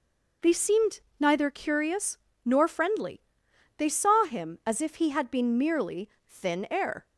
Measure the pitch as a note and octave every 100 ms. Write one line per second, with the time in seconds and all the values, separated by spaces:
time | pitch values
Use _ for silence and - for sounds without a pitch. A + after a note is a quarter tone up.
0 | _ _ _ _ E4+ E4+ - G#4+ A4 -
1 | _ _ D4 D4 C#4+ - - D4 D#4 F#4+
2 | - - _ _ A#3+ C4 D#4+ - E4+ G#4+
3 | F#3 - _ _ _ _ _ - D4+ -
4 | G4+ A4 F#4 G#3+ E3 E3+ - A3 D#4 -
5 | E4 C#4+ B3+ C4 A#3+ A#3 D4+ D#4+ F3 D#3+
6 | G#3+ _ _ - F#3 F3 G#3 F4+ F#4 -
7 | _